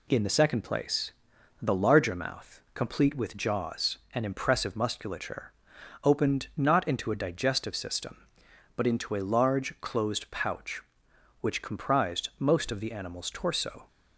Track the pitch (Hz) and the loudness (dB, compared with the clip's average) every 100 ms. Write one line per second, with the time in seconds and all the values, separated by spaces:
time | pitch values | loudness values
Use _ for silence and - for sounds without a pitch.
0 | _ 127 101 - 151 117 - 110 - - | _ 2 4 4 4 2 -2 -4 -2 -6
1 | - _ _ _ _ _ 110 95 107 151 | -6 _ _ _ _ _ 0 2 8 6
2 | 123 90 85 87 - - _ - 120 - | 6 -4 -6 -8 -16 -20 _ -4 -4 2
3 | 143 139 107 101 110 104 82 - - - | 2 2 -6 -2 -2 0 -4 -4 -4 -4
4 | _ 127 104 95 - 127 101 101 123 - | _ -4 -4 -2 2 2 0 -2 -2 -2
5 | 107 85 - - - _ _ - - - | -8 -8 -8 -10 -12 _ _ -20 -20 0
6 | 143 143 143 139 - - 143 175 175 131 | 4 6 4 2 -2 0 4 4 2 -2
7 | - 104 95 85 131 131 107 - - - | -2 -4 -4 0 0 0 -4 -6 -6 -6
8 | - - - _ - - _ - 120 117 | -8 -14 -20 _ -20 -20 _ -2 0 0
9 | - 104 95 113 131 135 131 - - 120 | -2 -2 2 4 4 2 -2 -10 -4 -2
10 | 107 104 - - 107 - - - _ _ | 0 -2 -6 -4 -4 -4 -8 -12 _ _
11 | _ _ _ _ 113 - - 101 - 135 | _ _ _ _ -4 -4 -8 -8 0 2
12 | 95 87 - _ 135 160 - 104 113 110 | 2 -4 -8 _ 2 2 2 -6 -6 -8
13 | 90 87 - - 87 - - - - _ | -8 -8 -10 -4 -4 -4 -6 -10 -20 _
14 | _ | _